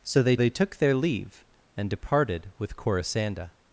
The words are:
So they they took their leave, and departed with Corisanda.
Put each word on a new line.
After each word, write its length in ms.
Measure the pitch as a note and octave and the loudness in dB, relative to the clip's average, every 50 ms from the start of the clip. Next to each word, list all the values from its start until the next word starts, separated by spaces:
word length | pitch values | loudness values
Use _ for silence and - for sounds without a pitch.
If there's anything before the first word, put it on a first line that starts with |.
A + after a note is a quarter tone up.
| _ | _
So 180 | - - C#3+ B2 | 2 2 4 4
they 120 | B2+ C3 | 6 4
they 120 | A#2 B2 A#2+ | 4 4 2
took 300 | - - G3 G3+ - - | 2 0 -2 -2 0 0
their 160 | D#3 C#3 C3+ | 2 2 2
leave, 500 | C3 C#3 F3 B2 G2 G2 F#2+ - - - _ _ _ _ _ _ | 2 0 0 -2 -4 -6 -10 -16 -20 -20 _ _ _ _ _ _
and 140 | - G#2 G2 | -6 -4 -4
departed 600 | G2 - - - C#3+ C#3+ D3+ A2 F2+ E2 - G2+ - - | -4 -6 -2 0 2 2 2 0 -2 -6 -6 -12 -10 -8
with 180 | A2 - - | -8 -8 -8
Corisanda. 720 | - - A#2 G2+ F2+ F2 - - A2+ G#2+ G#2 G2 F2 E2+ E2+ _ _ _ _ | -6 -2 0 0 0 -2 -2 -2 -2 -2 -2 -4 -8 -10 -14 _ _ _ _